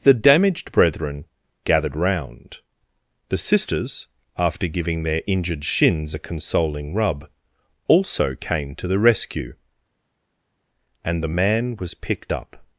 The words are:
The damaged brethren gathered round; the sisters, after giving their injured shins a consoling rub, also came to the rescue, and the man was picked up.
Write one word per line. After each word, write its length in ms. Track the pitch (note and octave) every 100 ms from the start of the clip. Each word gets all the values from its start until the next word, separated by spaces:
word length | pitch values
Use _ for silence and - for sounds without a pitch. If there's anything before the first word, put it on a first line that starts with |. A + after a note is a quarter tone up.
The 120 | C#3
damaged 560 | B2 C#3 D3+ G3 E3+ -
brethren 540 | - F2 D2+ D2+ D2 - _ _ _
gathered 320 | - D#2+ D2
round; 640 | C#2+ F2+ F2+ C2 A#1 - - _ _ _ _ _ _ _
the 80 | F#2+
sisters, 720 | - G#3 - D#2+ A#2+ - - _ _
after 320 | - F2 - F2
giving 360 | E2+ E2 E2
their 180 | D#2+ D#2+ -
injured 360 | F#2+ E2+ D#2
shins 520 | D2 - C#3+ D#2+ D2+
a 60 | D#2
consoling 760 | - E2 - F2+ D#2+ D2 D2
rub, 340 | F#2 G#2 D2 - _ _ _ _ _ -
also 480 | E3+ F#3+ - C#2
came 420 | C2+ - E2 C#2 C#2+
to 120 | F2
the 100 | G2
rescue, 580 | A2+ A2 - D#2+ B1 - _ _ _ _ _ _ _ _ _ _ _ _ _ _
and 200 | - E2+
the 140 | D#2
man 420 | F2+ G2 A2 B2 G#2+
was 180 | F2+
picked 400 | - - G#2+ -
up. 320 | C#2 - - -